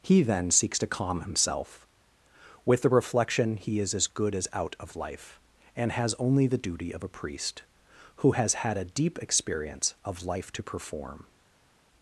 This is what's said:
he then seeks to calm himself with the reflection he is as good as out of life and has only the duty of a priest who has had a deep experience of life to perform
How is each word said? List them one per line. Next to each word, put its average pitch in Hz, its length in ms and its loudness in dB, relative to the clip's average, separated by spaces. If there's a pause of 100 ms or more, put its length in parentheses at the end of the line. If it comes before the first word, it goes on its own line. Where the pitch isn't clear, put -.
he 185 220 6
then 92 260 2
seeks - 300 2
to 107 80 0
calm 90 340 -4
himself - 680 -2 (760)
with 123 200 4
the 139 60 6
reflection 117 680 4
he 107 220 -2
is 101 140 -2
as 95 120 2
good 104 300 -2
as 92 180 -2
out 87 260 -4
of - 160 -14
life 76 440 -10 (360)
and 117 160 0
has 117 280 0
only 135 260 4
the 127 140 0
duty 85 340 -6
of - 100 -8
a 95 60 -8
priest - 540 -8 (540)
who - 160 6
has 110 200 2
had 107 240 -2
a 95 80 -4
deep 151 320 -2
experience 76 760 -2 (100)
of 90 200 -6
life 90 260 -6
to - 100 -8
perform 71 640 -8 (760)